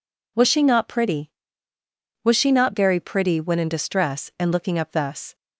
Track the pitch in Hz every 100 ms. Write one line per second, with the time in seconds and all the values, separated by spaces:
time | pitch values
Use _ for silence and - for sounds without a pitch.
0 | _ _ _ 220 240 311 285 233 - -
1 | 226 151 151 _ _ _ _ _ _ _
2 | _ _ 226 233 277 262 254 - 196 180
3 | - 196 185 165 165 170 165 160 - 196
4 | 156 143 - - 175 175 - 170 160 160
5 | 143 135 - _ _